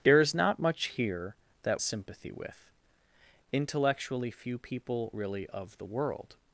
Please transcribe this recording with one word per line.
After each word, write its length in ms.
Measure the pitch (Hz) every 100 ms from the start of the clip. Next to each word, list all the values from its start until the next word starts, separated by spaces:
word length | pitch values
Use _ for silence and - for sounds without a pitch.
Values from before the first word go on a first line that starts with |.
There 160 | 135 147
is 140 | 151
not 260 | 165 180 208
much 260 | 165 165 -
here 480 | - 113 87 92 - _ _
that 180 | - 107
sympathy 540 | - 110 95 - -
with, 400 | - - - - _ _ _ _ _ - _ _
intellectually 760 | 135 143 147 139 139 - 127 120
few 280 | - 120 123
people 540 | - 127 - 120 113
really 340 | 107 101 98 92
of 280 | 98 95 -
the 80 | 92
world." 500 | 113 143 87 - - _